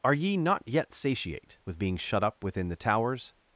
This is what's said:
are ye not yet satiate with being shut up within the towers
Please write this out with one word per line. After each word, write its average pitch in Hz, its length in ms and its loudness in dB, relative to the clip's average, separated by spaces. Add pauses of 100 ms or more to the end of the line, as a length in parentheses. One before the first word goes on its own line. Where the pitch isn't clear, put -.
are 135 120 6
ye 185 200 0
not 180 300 2
yet 135 300 0
satiate - 680 -4
with 90 140 -8
being 92 180 0
shut 98 280 0
up 107 200 -2
within 92 260 -2
the 87 60 -4
towers 117 580 0 (220)